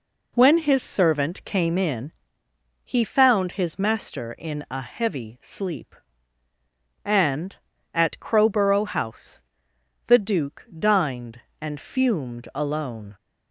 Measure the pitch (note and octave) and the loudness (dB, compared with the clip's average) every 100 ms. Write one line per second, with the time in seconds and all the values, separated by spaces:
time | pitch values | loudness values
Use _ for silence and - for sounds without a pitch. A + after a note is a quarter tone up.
0 | _ _ _ - B3+ E4+ D4+ C4+ - - | _ _ _ 4 6 6 4 0 0 2
1 | E3+ C#3+ C#3+ F#3 - G3 E3 F3 F#3 A#2 | 4 4 -2 -4 -4 0 0 2 0 -2
2 | C#3 _ _ _ _ _ _ _ _ B3 | -6 _ _ _ _ _ _ _ _ -2
3 | A3+ - C4 G#3+ F3+ - F3 - G3+ A3 | 0 4 4 4 0 -2 -2 0 -2 -2
4 | - - A#2 - D#3 D3+ - C3 B2+ - | -4 -8 -8 -8 -6 -6 -6 -8 -8 -4
5 | A#3 D3+ A2 A#2+ - - F#3+ D3+ - - | -2 -2 -8 -14 -16 -6 -4 -6 -10 -20
6 | _ _ _ _ _ _ _ _ _ _ | _ _ _ _ _ _ _ _ _ _
7 | G3+ G#3 D#3 C#3 F#3 - _ _ _ - | 0 2 2 0 -6 -12 _ _ _ -2
8 | E3 - - G#3+ G#3+ G3+ G3+ G3+ G#3 E3+ | -2 -2 0 2 4 2 2 0 0 -4
9 | A2+ - - - _ _ _ _ _ _ | -4 -8 -20 -20 _ _ _ _ _ _
10 | - A#3+ G3 F#3+ C#3+ - - D#3+ G#3 G3+ | 4 4 4 -2 -2 -8 -18 -2 2 2
11 | D3+ B2 A#2+ A2+ _ _ D#3 D3 - - | 2 -4 -10 -14 _ _ -8 -6 -6 0
12 | C4 F#3 B2 A#2+ - C#3 D3 D3+ C#3 A2+ | 0 0 -4 -8 -8 -4 -2 -2 -4 -8
13 | G#2 G2+ _ _ _ | -12 -16 _ _ _